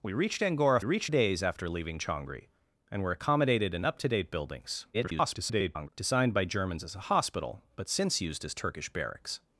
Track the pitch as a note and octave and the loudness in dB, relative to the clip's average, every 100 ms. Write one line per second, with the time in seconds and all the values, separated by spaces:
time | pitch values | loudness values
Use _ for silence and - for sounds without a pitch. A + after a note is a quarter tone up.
0 | G#2 G#2 G#3+ - G3+ D3+ C#3+ B2 G#2 G#3+ | -2 0 0 0 0 4 6 6 4 0
1 | - D3 G#2+ F2+ F#2 - F2 E2+ D#2+ D#2+ | 2 4 4 4 0 0 -4 -2 -4 -4
2 | - D2+ C2+ B1+ - _ _ _ _ G2+ | -4 -4 -6 -10 -14 _ _ _ _ -2
3 | F#2 F2+ - D3 C3+ A#2 G2+ F2 D#2 - | -2 0 2 4 4 4 2 0 -2 -2
4 | C3+ A2 F2 E2 D2 C#2 - - - A2 | 0 0 0 -4 -6 -8 -10 -12 -6 -4
5 | - D#2+ D#3 - - G#2+ F#2 D#2 D2 - | -2 0 0 -2 -2 0 0 -2 -10 -6
6 | G2 B2+ B2+ G2+ F2+ G2+ F#2+ E2 E2 F#2+ | 0 4 4 4 2 0 0 -2 -6 -12
7 | - G3 - - C2 - _ - - - | 0 0 2 -4 -6 -10 _ -12 -4 -2
8 | G3 - E2+ D2 D2+ - - - - - | 0 0 -2 -4 -6 -4 -4 -4 -8 -4
9 | B1 - - - _ | -6 -6 -10 -10 _